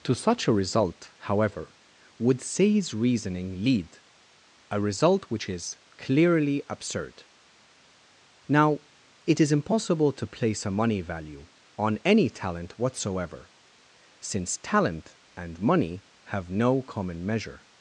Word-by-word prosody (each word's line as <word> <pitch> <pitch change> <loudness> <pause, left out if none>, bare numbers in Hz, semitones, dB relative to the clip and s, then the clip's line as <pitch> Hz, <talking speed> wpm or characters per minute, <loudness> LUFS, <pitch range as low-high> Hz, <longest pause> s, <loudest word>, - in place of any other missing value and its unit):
To 130 - +1
such 225 - +1
a 125 - +6
result, 100 -2 0
however, 105 0 -2 0.4
would 125 +2 +2
Say's 200 - +2
reasoning 95 -5 -2
lead; 95 -11 0 0.7
a 105 0 -1
result 155 - +3
which 110 -3 -6
is 90 -3 -6 0.2
clearly 145 -1 +3
absurd. - - -7 1.2
Now, 150 +1 +5 0.5
it 160 0 +4
is 155 -2 +6
impossible 155 -1 +2
to 115 - -8
place 110 0 -2
a 105 - -3
money 105 0 +1
value 80 -4 -11 0.3
on 105 +1 0
any 205 +1 +6
talent 90 -1 -9
whatsoever, 100 -9 -4 0.7
since 90 0 -3
talent 190 - -1 0.2
and 85 -2 -12
money 90 +4 +1 0.2
have 95 -3 -7
no 125 +6 +2
common 90 -7 -8
measure. 110 +1 -5
110 Hz, 120 wpm, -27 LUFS, 95-145 Hz, 1.2 s, a